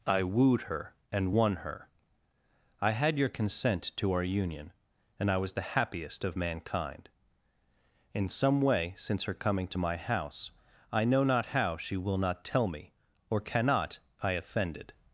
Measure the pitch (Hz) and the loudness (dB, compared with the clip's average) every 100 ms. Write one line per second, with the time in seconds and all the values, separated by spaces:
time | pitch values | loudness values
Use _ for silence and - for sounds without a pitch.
0 | - 95 92 107 131 120 - 78 - _ | 2 2 2 4 4 4 0 -8 -8 _
1 | _ 101 95 107 110 92 78 - - _ | _ -2 2 4 2 0 -6 -12 -16 _
2 | _ _ _ _ _ _ _ _ 104 110 | _ _ _ _ _ _ _ _ 0 2
3 | 151 147 135 - 104 - 127 90 - - | 2 2 0 0 -2 2 0 0 -4 -2
4 | 98 90 90 98 90 76 76 _ _ _ | 0 2 2 0 0 -4 -12 _ _ _
5 | _ _ 101 95 95 - - 135 120 85 | _ _ 0 0 -2 -4 -2 -2 -2 -4
6 | 76 - 95 85 87 80 - 92 71 71 | -8 -4 -4 -2 -4 -4 -4 -4 -4 -10
7 | - _ _ _ _ _ _ _ _ _ | -20 _ _ _ _ _ _ _ _ _
8 | _ 113 95 - 139 139 139 104 85 98 | _ -2 -2 2 2 4 4 2 0 -6
9 | - 101 - 90 110 98 90 92 85 85 | -4 -2 -2 -2 0 0 -2 -2 -2 -2
10 | - 110 73 - - _ _ _ _ 113 | -2 -4 -4 -10 -14 _ _ _ _ 0
11 | 113 135 135 123 110 139 98 82 - 98 | 4 4 4 2 0 0 0 -2 -4 -4
12 | 92 95 92 90 - 131 107 78 - _ | 0 0 0 -2 -2 0 0 -4 -12 _
13 | _ _ _ 107 - 120 123 123 76 - | _ _ _ -4 0 0 2 0 -2 -10
14 | _ _ 98 90 - 113 90 73 - - | _ _ -2 -2 -2 -2 -2 -4 -14 -20
15 | _ | _